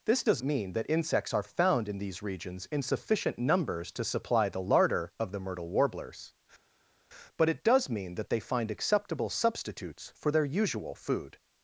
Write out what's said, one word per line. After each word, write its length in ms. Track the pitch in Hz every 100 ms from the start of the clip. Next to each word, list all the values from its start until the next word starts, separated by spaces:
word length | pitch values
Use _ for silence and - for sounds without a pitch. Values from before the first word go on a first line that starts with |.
This 180 | - 262
does 200 | - 139
mean 300 | 135 139 95
that 180 | 101 -
insects 440 | 160 160 110 -
are 80 | 107
found 480 | 101 - 185 139 104
in 80 | 101
these 240 | 98 90
regions 440 | 104 92 92 92 -
in 140 | 147
sufficient 560 | 131 123 - 220 165 -
numbers 540 | 123 185 120 85 85
to 140 | - 113
supply 420 | 117 - 117 101
the 140 | 92
larder 500 | 92 143 180 95 85 -
of 120 | 107
the 80 | 95
Myrtle 280 | 95 87 85
Warblers, 640 | 101 139 87 67 - - _ _ - _ _ _ _ _ - - -
but 140 | 160
it 140 | 147
does 260 | 220 262 -
mean 240 | 110 92
that 160 | 90 104
they 80 | 117
find 320 | - 123 110
acceptable 600 | 101 - 208 - 135 110
substitutes 840 | - 226 220 - - 180 - -
for 160 | _ 151
their 160 | 156 147
usual 480 | 160 202 113 76
food. 460 | 71 - 113 69 - _ _